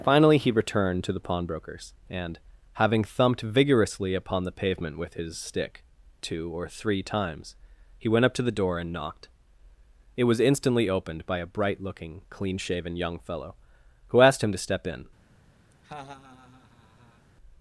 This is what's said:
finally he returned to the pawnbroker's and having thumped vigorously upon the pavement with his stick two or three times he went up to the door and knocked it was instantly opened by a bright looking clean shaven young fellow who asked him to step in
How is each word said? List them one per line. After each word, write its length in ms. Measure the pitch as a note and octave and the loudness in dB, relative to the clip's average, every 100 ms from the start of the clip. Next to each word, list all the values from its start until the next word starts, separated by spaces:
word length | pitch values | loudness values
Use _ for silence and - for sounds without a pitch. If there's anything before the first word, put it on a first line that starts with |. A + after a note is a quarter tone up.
finally 360 | - C#3+ D#3 D3+ | 4 6 8 6
he 120 | B2+ | 4
returned 520 | A2 - G#2+ F#2+ F2+ | 2 2 0 0 0
to 100 | - | -4
the 60 | F#2 | -6
pawnbroker's 720 | - F2 E2+ D#2+ - D2 - - - | -4 -4 -4 -8 -10 -16 -18 -20 -12
and 300 | F#2 F2 E2 - - - | -10 -8 -10 -18 -20 -20
having 300 | - A2 A2 | 0 2 4
thumped 380 | G#2+ - B2 B2 | 0 2 2 2
vigorously 760 | A2+ A2 C#3+ B2+ G2+ - F#2+ | 0 2 4 4 4 -2 -4
upon 300 | F#2 - F#2+ | -4 -2 -4
the 60 | F2+ | -4
pavement 460 | - G2 F#2 E2 D2 | -4 -4 -2 -6 -8
with 160 | D#2 | -10
his 240 | - E2 F2+ | -8 -10 -10
stick 460 | - F#2+ D2 - _ _ - _ | -8 -6 -8 -10 _ _ -20 _
two 300 | - E2+ E2+ | -8 -8 -8
or 160 | E2 E2+ | -8 -10
three 360 | - A2 G2 | -6 -2 -2
times 520 | F2+ G#2+ F#2 D2+ - - - - - - | -2 -4 -4 -8 -16 -20 -20 -20 -20 -6
he 120 | A2+ | 2
went 160 | A2+ | 4
up 80 | B2 | 4
to 80 | - | 2
the 100 | B2 | -4
door 280 | G#2+ F#2 E2+ | 0 -2 -2
and 140 | E2+ | -6
knocked 360 | E2+ D2+ - - _ _ _ - - - _ _ - | -8 -8 -12 -20 _ _ _ -20 -20 -20 _ _ 0
it 60 | |
was 160 | B2 A#2 | 2 4
instantly 500 | A#2+ C#3 C3+ A#2+ G2 | 4 4 2 2 2
opened 360 | F#2+ - D#2+ | 0 -4 -10
by 120 | - F2+ | -6 -6
a 100 | F2 | -6
bright 340 | - G2+ F#2+ | -2 -2 -2
looking 400 | F#2+ - E2 E2 - | -8 -10 -14 -14 -20
clean 280 | - G2 F#2 | -8 -4 -4
shaven 380 | - F2 E2+ | -4 -4 -4
young 240 | E2+ E2+ E2+ | -4 -4 -6
fellow 360 | - E2 D2 - _ _ - _ - | -10 -10 -10 -18 _ _ -20 _ 2
who 140 | A#2 | 8
asked 220 | C3 C3+ | 8 6
him 80 | G#2+ | -4
to 60 | F#2 | -4
step 300 | - F#2+ F2+ | -4 -6 -6
in 180 | C2 C2+ _ _ _ _ _ _ _ _ D3 C3+ C3+ C3+ B2+ B2+ B2+ _ _ _ _ - _ _ _ - - | -10 -14 _ _ _ _ _ _ _ _ -18 -16 -20 -20 -20 -20 -20 _ _ _ _ -20 _ _ _ -20 -20